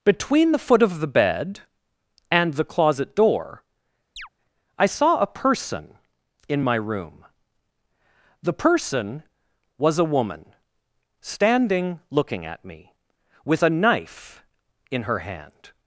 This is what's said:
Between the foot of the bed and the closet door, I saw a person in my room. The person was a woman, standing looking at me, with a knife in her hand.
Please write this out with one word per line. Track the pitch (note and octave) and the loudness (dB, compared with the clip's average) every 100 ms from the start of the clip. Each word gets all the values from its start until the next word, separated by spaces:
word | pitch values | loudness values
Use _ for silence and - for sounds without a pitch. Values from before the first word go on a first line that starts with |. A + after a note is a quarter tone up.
Between | - - - D4 E4 | 2 0 0 2 2
the | D4+ | 0
foot | - A#3 | 2 4
of | G#3+ E3 | 4 0
the | D3+ | 0
bed | B2 G2 E2 D#3+ G3+ _ _ _ _ _ _ _ | 2 2 0 -6 -10 _ _ _ _ _ _ _
and | F3 E3+ | 2 2
the | C#3+ | -2
closet | D3+ - D#3 C3+ B2+ - | -4 2 2 2 -4 2
door, | A3 A#2 - - _ _ _ _ _ - - _ _ _ _ - | 2 2 -6 -16 _ _ _ _ _ -20 -20 _ _ _ _ 0
I | |
saw | G3 - D4+ E4 | 0 2 2 2
a | G3+ | -2
person | - C4+ B3+ - E2+ D2 - _ _ _ _ - | -2 0 0 -4 -10 -12 -20 _ _ _ _ -6
in | C#3+ | -2
my | C3 | 0
room. | A#2 G#2+ G#2 E2 - - _ _ _ _ _ _ _ _ _ _ _ | 0 -2 -6 -8 -18 -20 _ _ _ _ _ _ _ _ _ _ _
The | D#3 | -6
person | E3 D#4+ E4+ - C3 G2+ C#3 _ _ _ _ _ _ | 0 2 2 -2 -6 -6 -10 _ _ _ _ _ _
was | D3+ D#3 | 0 2
a | D#3+ | 0
woman, | D3 G#2+ E2 - _ _ _ _ _ _ _ | 0 -2 -6 -16 _ _ _ _ _ _ _
standing | - - G3+ B3 A#3+ F#3 F3+ E3+ _ | -18 -2 0 2 0 0 -2 -8 _
looking | C#3 - G2 D#2+ | -2 -2 -8 -10
at | E2 | -14
me, | F#2 D#2+ - _ _ _ _ _ | -16 -20 -20 _ _ _ _ _
with | C3+ D#3 | -4 2
a | E3 | 2
knife | D#3+ G#3+ D3 E2 - - - _ _ _ _ _ | 2 2 0 -6 -20 -20 -20 _ _ _ _ _
in | C3 | -8
her | A2 G#2 | -4 -6
hand. | F2 F2 D2+ _ - _ | -6 -14 -16 _ -20 _